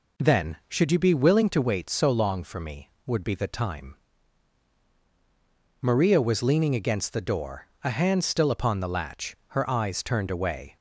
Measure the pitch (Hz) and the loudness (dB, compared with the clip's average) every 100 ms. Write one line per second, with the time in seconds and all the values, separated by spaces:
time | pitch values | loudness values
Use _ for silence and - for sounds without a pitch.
0 | _ _ 135 113 80 80 _ - 156 170 | _ _ 2 2 0 -10 _ -2 0 4
1 | 185 151 143 208 226 165 123 95 - - | 2 4 4 4 2 0 0 -2 -4 0
2 | 143 117 104 95 85 92 80 71 - _ | 2 2 0 -2 -6 -8 -8 -10 -16 _
3 | - 113 92 98 101 - 113 76 67 - | -4 -4 -2 -4 -4 -4 -6 -6 -14 -20
4 | _ _ _ _ _ _ _ _ _ _ | _ _ _ _ _ _ _ _ _ _
5 | _ _ _ _ _ _ _ _ 123 120 | _ _ _ _ _ _ _ _ 0 4
6 | 185 180 117 110 120 156 156 127 117 104 | 4 4 4 0 2 2 2 0 0 -2
7 | - 113 92 92 71 64 - _ 135 113 | -2 -6 -4 -4 -4 -12 -18 _ -6 0
8 | 185 190 - - 151 120 123 98 92 90 | 2 2 0 0 0 2 0 0 -2 -2
9 | 82 - - - _ 139 131 123 104 90 | -6 -10 -14 -14 _ -4 0 0 -2 -4
10 | - 117 95 90 90 69 65 _ | -2 -2 -2 -2 -2 -4 -12 _